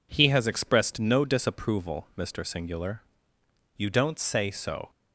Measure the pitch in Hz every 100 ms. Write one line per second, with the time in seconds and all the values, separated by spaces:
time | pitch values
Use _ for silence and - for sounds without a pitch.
0 | _ - 143 139 113 - - 117 - -
1 | 110 127 143 131 - - - 104 87 78
2 | - - 87 - 85 87 85 82 90 110
3 | _ _ _ _ _ _ _ - 101 123
4 | 147 160 - 117 101 - - 71 - _
5 | _